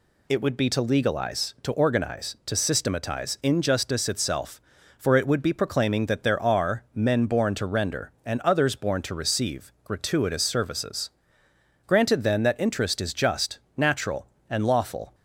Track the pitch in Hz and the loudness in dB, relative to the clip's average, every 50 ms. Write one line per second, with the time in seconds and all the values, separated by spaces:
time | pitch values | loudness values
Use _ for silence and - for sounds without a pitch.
0 | _ _ _ _ _ _ 135 123 107 139 123 123 135 123 - 135 120 113 135 139 | _ _ _ _ _ _ 0 0 2 -2 0 0 -2 0 0 -2 0 2 2 2
1 | 123 113 78 71 64 60 64 - - - - - - - - - 147 160 117 110 | 2 2 0 0 -4 -6 -4 -6 -6 -8 -8 -8 -6 -4 0 2 2 2 2 0
2 | 80 71 - - - - - _ _ - 107 101 - - 156 - - 101 92 85 | -2 -4 -8 -10 -12 -12 -12 _ _ -4 -4 -2 0 0 0 0 0 0 -2 -2
3 | - - 73 65 64 - - _ - 139 147 170 151 143 131 123 - - 127 120 | -4 -4 -6 -6 -6 -6 -8 _ 0 0 0 2 2 2 0 0 0 -2 -2 -2
4 | - - 95 - - - 82 71 - - - - _ _ _ _ _ - - _ | -2 -4 -4 -4 -2 -2 -2 -4 -4 -8 -14 -20 _ _ _ _ _ -20 -20 _
5 | - 135 131 131 - 131 151 143 139 160 170 - - - - 135 113 107 104 107 | 2 4 4 4 4 4 0 2 2 0 0 0 -2 0 2 2 2 4 2 2
6 | 110 104 107 - - 113 107 - - 117 110 98 87 87 110 113 _ _ _ 110 | 2 0 0 0 2 0 0 2 2 2 2 2 2 0 -2 -4 _ _ _ 0
7 | 107 123 123 120 120 107 117 117 113 104 101 - 107 92 95 110 104 90 78 64 | 2 2 4 2 2 2 2 2 2 2 0 -2 -4 -2 0 0 0 0 -4 -6
8 | 50 - _ _ _ 113 113 123 - 165 185 165 139 131 - - - 104 95 92 | -10 -12 _ _ _ -6 -6 -2 0 2 4 4 2 2 0 -2 -2 0 0 0
9 | 87 - 95 80 80 - - - 127 92 69 65 - - _ _ _ - 104 87 | -2 -4 -8 -4 -2 -2 0 0 -2 -4 -4 -8 -14 -20 _ _ _ -8 -8 -6
10 | - - 175 160 113 90 82 76 - - - 123 104 85 - - - - - - | -4 -2 0 0 0 0 0 -2 -4 -2 0 -2 -2 -2 -6 -8 -8 -8 -8 -8
11 | - - _ _ _ _ _ _ _ _ _ _ _ _ _ _ _ - 180 214 | -10 -10 _ _ _ _ _ _ _ _ _ _ _ _ _ _ _ 2 4 4
12 | 233 226 233 151 104 110 104 104 113 120 123 - 175 220 - - 113 92 - - | 4 4 2 2 2 2 2 4 2 2 2 2 -2 -2 0 0 -2 -2 -2 -4
13 | 92 82 - - 135 123 80 - - - - - _ _ _ - 147 151 143 - | -4 -6 -2 0 0 0 0 0 -4 -6 -6 -14 _ _ _ 0 0 0 0 -2
14 | - - 76 65 - _ _ _ _ _ 120 110 107 117 127 120 104 - - - | -4 -6 -6 -6 -10 _ _ _ _ _ -2 0 2 2 2 2 0 -2 -8 -10
15 | 53 - _ _ | -10 -12 _ _